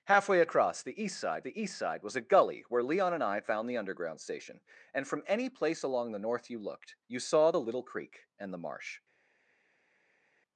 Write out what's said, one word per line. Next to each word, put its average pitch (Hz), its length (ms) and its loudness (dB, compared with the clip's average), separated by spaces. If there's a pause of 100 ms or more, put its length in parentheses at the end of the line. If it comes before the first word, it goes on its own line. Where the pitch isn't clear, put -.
Halfway 196 360 6
across 117 400 4
the - 180 -10
east 202 200 -6
side 82 260 -4
the 131 180 -10
east 214 200 -6
side 82 260 -4
was 101 140 -8
a 127 40 0
gully 110 480 4
where 120 140 2
Leon 175 320 0
and 151 80 -2
I 104 180 0
found 113 300 -2
the 123 80 -2
Underground 87 420 -6
Station, - 400 -10 (320)
and 135 140 -4
from 147 220 -4
any 233 200 0
place 165 360 -2
along 123 260 -2
the 107 80 -6
north 117 320 -4
you 120 80 -8
looked, - 380 -10 (100)
you 123 140 -8
saw 160 320 4
the 170 100 2
Little 117 240 -4
Creek - 440 -10 (100)
and 98 160 -8
the 90 40 -8
marsh. 80 420 -10 (1600)